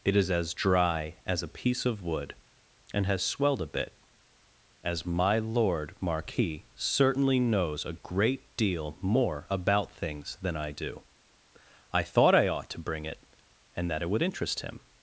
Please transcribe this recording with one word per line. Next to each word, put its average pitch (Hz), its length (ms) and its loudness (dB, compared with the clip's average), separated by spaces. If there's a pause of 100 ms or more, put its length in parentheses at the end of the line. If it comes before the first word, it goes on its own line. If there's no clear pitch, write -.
It 98 120 2
is 95 160 4
as 85 220 0
dry 87 720 2
as 90 180 -2
a 82 40 -6
piece - 380 -2
of 110 180 0
wood, 78 320 -2 (580)
and 101 140 2
has 98 160 0
swelled 139 380 0
a 80 60 -2
bit. 67 260 -6 (920)
As 87 220 -4
my 90 340 2
Lord 107 600 0
Marquis 82 640 -2 (100)
certainly 135 640 2
knows 101 460 2
a 85 80 -6
great 104 640 -2
deal 82 460 0
more 95 500 0
about 98 400 0
things 73 500 -8
than 90 140 -2
I 76 160 -4
do, 73 320 -8 (880)
I 90 120 2
thought 139 320 4
I 120 120 4
ought 78 240 -4
to - 80 -8
bring 80 260 -6
it, 78 160 -10 (540)
and 87 160 -2
that 78 120 -2
it 85 60 -2
would 110 140 0
interest - 380 -4
him." - 180 -10 (240)